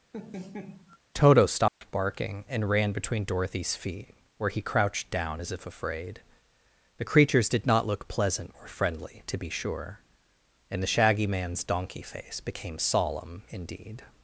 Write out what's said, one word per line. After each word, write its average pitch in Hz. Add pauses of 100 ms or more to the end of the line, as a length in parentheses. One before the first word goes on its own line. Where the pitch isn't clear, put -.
(1120)
Toto 135
stopped -
barking 101
and 110
ran 104
between 104
Dorothy's 92
feet, 98 (240)
where 104
he 107
crouched -
down 82
as 87
if 90
afraid. 87 (800)
The 120
creatures 139
did 117
not 113
look 104
pleasant 95
or -
friendly, 82
to -
be 87
sure, 82 (680)
and 95
the 92
shaggy 110
man's 90
donkey 90
face -
became 80
solemn, 82
indeed. 104 (200)